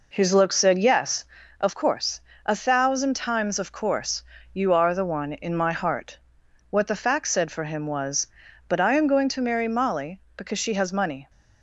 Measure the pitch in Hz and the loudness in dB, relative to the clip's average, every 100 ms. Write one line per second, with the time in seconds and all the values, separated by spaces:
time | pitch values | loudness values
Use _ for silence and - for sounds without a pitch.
0 | _ - 185 196 190 - 196 185 220 202 | _ 0 4 6 4 4 4 4 4 2
1 | 139 - - - - - 196 - 294 127 | 0 -6 -8 -20 -20 -4 -4 0 0 0
2 | - - - - - 214 - 254 262 269 | -4 -8 -16 -8 -4 -2 2 2 2 2
3 | 269 247 - 233 208 196 185 - 214 127 | -2 -2 -2 -2 -2 -4 -6 -4 -2 -2
4 | 104 - - - - 190 190 170 170 175 | -4 -8 -10 -20 -12 -2 2 4 4 2
5 | 185 151 143 147 170 170 165 165 180 123 | -2 -2 -4 -6 -4 0 0 0 -2 -2
6 | - - _ _ _ _ _ 202 208 208 | -8 -20 _ _ _ _ _ -2 0 -2
7 | 240 294 - 196 160 - 156 156 151 143 | -2 -2 -2 -2 -2 -4 -6 -6 -4 -4
8 | 139 143 - - - - - 175 190 285 | -4 -4 -8 -14 -20 -20 -4 0 2 2
9 | 302 277 269 262 240 233 226 226 262 160 | 2 2 2 -2 -2 -2 -2 0 0 -2
10 | 143 190 _ - 190 202 - 196 185 196 | -6 -12 _ -16 -8 -4 -2 -2 0 0
11 | 185 135 139 _ _ _ | -2 -4 -14 _ _ _